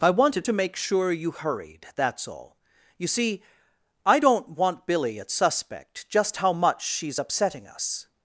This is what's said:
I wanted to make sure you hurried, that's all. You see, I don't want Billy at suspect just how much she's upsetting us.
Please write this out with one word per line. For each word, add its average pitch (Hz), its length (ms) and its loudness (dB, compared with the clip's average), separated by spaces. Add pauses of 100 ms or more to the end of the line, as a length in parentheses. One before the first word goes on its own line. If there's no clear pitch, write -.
I 165 80 6
wanted 202 360 4
to 240 80 0
make 190 220 -2
sure 185 360 0
you 165 200 -4
hurried, 98 640 -6
that's 127 320 -2
all. 67 300 -16 (400)
You 175 100 -6
see, 226 360 -2 (600)
I 240 140 6
don't 262 320 4
want 165 380 -2
Billy 131 320 0
at 95 120 -12
suspect - 800 -4
just 208 280 0
how 190 160 2
much 170 340 0
she's 147 320 -4
upsetting 143 480 -2
us. - 420 -10 (160)